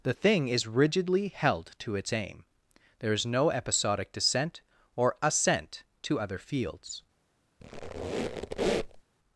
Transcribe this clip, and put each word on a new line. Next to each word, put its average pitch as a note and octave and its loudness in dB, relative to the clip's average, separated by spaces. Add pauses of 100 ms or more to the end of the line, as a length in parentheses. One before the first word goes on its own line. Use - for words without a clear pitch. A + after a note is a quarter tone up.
The B2+ 0
thing F#3 2
is A#2 0
rigidly F3 2
held A#2 0
to G#2+ -4
its G2 -2
aim; F2 -6 (540)
there G#2+ 0
is G#2 0
no B2+ 2
episodic G#2 0
descent - 0 (340)
or B2 2
ascent D3+ 0 (160)
to C#3+ 0
other F#2+ -4
fields. - -6 (2250)